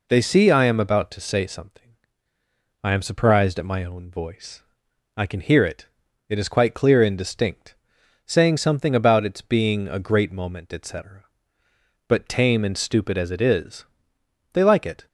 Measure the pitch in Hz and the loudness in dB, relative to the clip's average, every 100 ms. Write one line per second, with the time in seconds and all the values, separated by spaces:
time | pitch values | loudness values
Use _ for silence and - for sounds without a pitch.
0 | _ 123 - 185 208 139 127 113 101 104 | _ 0 2 4 4 4 2 0 0 0
1 | 87 - - 101 92 - 90 _ 117 _ | -2 -12 -6 -4 -4 -10 -18 _ _ _
2 | _ _ _ _ _ _ _ _ 101 98 | _ _ _ _ _ _ _ _ -4 -2
3 | - 101 117 104 98 87 90 95 90 90 | -4 0 4 4 2 -2 -8 -8 -8 -12
4 | 90 87 82 - - - _ _ _ _ | -12 -10 -10 -12 -20 -20 _ _ _ _
5 | _ - 104 98 - 147 87 - _ _ | _ -8 -6 -6 2 4 4 -4 _ _
6 | _ _ _ 104 98 - 120 - 139 131 | _ _ _ -6 -2 0 0 2 4 6
7 | 110 92 - - 110 - _ _ _ _ | 4 0 -8 -4 -6 -6 _ _ _ _
8 | _ _ _ 170 165 156 160 147 156 127 | _ _ _ 2 2 2 0 -2 0 2
9 | 117 110 104 - _ 117 110 104 98 95 | 4 2 0 -10 _ 0 0 -2 -4 -8
10 | 92 107 104 95 90 90 90 85 - 87 | 0 0 0 -6 -10 -10 -14 -14 -12 -14
11 | 90 101 _ _ _ _ _ _ _ _ | -16 -20 _ _ _ _ _ _ _ _
12 | _ 110 - - 123 113 104 95 - 113 | _ -2 -2 -2 0 0 -2 -6 -2 -2
13 | 101 92 87 90 127 95 - - _ _ | -2 -6 -6 -2 0 0 -2 -20 _ _
14 | _ _ _ _ _ 175 196 208 - - | _ _ _ _ _ 0 2 2 -2 -14
15 | _ | _